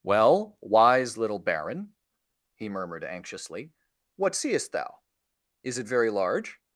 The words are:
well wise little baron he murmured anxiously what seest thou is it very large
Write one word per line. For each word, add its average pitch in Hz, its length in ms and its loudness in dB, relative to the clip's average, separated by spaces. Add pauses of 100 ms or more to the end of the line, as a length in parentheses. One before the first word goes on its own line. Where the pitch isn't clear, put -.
well 135 580 4
wise 113 560 4
little 104 220 -4
baron 92 540 -6 (600)
he 110 140 -10
murmured 87 340 -8
anxiously 90 720 -14 (420)
what 196 200 -2
seest 226 360 -4
thou - 280 -8 (640)
is 123 140 -8
it 123 100 -8
very 117 220 0
large 104 520 -2 (140)